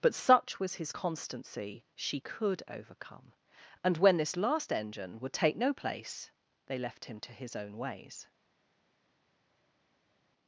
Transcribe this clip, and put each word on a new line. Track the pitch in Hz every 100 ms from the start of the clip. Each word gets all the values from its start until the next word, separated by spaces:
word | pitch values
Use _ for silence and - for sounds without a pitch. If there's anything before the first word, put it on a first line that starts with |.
But | 165
such | - - 254 - -
was | 185
his | - 160
constancy, | - 175 160 - 123 - 117 104 101 _
she | - - 139
could | - - 214 185 -
overcome, | 110 110 - - - - _ _ - - -
and | 180 160
when | 196 175
this | 151 180
last | 214 302 -
engine | 117 107 107 92 110
would | 127
take | - 160 170
no | 254
place, | 277 117 110 110 - - _ _ _ -
they | 131
left | 120 -
him | - 107
to | -
his | 104 123
own | 110 104 107
ways. | 131 101 - - - _ _ _ _ _ _ _ _ _ _ _ _ _ _ _ _ _ _ _ _ _